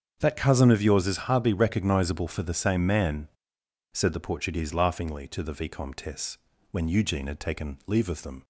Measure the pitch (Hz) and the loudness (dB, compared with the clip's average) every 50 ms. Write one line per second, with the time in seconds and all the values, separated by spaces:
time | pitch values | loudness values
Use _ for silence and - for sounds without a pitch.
0 | _ _ _ _ - 151 - - - 135 135 123 127 123 117 101 104 107 101 98 | _ _ _ _ 0 0 0 2 2 4 6 8 8 8 8 6 6 6 6 6
1 | 87 98 92 - - - 127 127 113 120 101 90 113 107 - 104 87 98 98 95 | 4 0 -4 -4 -2 0 0 2 2 0 2 2 2 2 2 -2 0 2 2 2
2 | 92 85 85 80 90 80 - - 87 82 85 - - 104 95 90 90 92 104 107 | 2 0 -2 -4 -4 -6 -4 -6 -4 -4 -4 -2 0 0 2 2 2 2 2 2
3 | 98 80 76 76 73 - _ _ _ _ _ _ _ _ _ _ _ _ _ - | 0 0 -2 -4 -8 -12 _ _ _ _ _ _ _ _ _ _ _ _ _ -2
4 | - 92 78 85 - - 87 78 - 95 85 85 80 76 82 85 87 87 82 - | -2 0 0 -2 -6 -6 -6 -4 -4 -4 -4 -4 -4 -4 0 0 0 0 0 -2
5 | 85 80 78 73 69 - - 95 80 78 73 - 80 78 - - 76 69 - - | -6 -6 -6 -10 -12 -10 -8 -8 -8 -8 -6 -6 -8 -8 -8 -10 -10 -10 -12 -12
6 | - 80 69 - - - - _ _ _ _ _ _ _ - 90 82 82 87 107 | -12 -12 -10 -8 -10 -10 -12 _ _ _ _ _ _ _ -4 -4 -2 0 0 0
7 | 107 - 82 71 67 69 73 - - 82 78 - 78 73 69 67 _ - 104 113 | 0 0 -4 -4 -6 -8 -8 -6 -6 -6 -6 -6 -6 -10 -10 -10 _ -2 -2 0
8 | 110 90 80 - - 73 67 67 _ | 0 -2 -6 -8 -8 -14 -14 -14 _